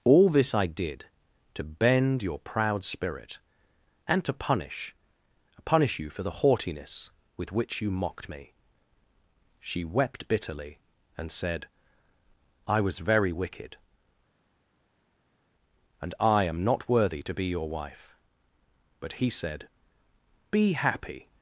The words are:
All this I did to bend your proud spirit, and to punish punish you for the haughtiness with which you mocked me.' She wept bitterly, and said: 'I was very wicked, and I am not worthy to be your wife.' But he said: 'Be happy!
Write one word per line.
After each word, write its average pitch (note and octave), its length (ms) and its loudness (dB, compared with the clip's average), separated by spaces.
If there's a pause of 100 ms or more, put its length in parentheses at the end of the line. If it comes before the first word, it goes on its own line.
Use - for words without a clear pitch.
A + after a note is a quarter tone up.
All E3+ 260 8
this C#3+ 260 4
I G2+ 100 4
did D#2+ 400 -6 (480)
to - 100 -8
bend B2+ 600 2
your D#2+ 160 -4
proud G#2+ 440 0
spirit, C#2+ 540 -6 (720)
and F3+ 160 2
to - 100 -2
punish - 640 -4 (680)
punish D#3 360 2
you D2+ 100 -8
for F#2 140 -10
the - 180 -4
haughtiness F2 720 0 (260)
with F2+ 140 -8
which G#2+ 320 -4
you G#2 80 0
mocked F#2 360 -4
me.' C#2+ 260 -14 (1040)
She - 260 -6
wept A#2+ 420 -2
bitterly, D2 520 -4 (360)
and E2 160 -8
said: E2+ 360 -4 (1000)
'I G#2+ 140 2
was F#2+ 160 0
very G2+ 340 2
wicked, - 460 -8 (2250)
and F2 180 -8
I G#2+ 240 4
am E2 180 -2
not A#2 240 0
worthy G2 360 2
to F#2 100 -6
be F#2+ 140 -2
your E2+ 220 -4
wife.' D2+ 460 -10 (840)
But - 120 -10
he B2 180 -2
said: D2+ 380 -4 (840)
'Be G#3+ 220 4
happy! B2+ 560 -4 (120)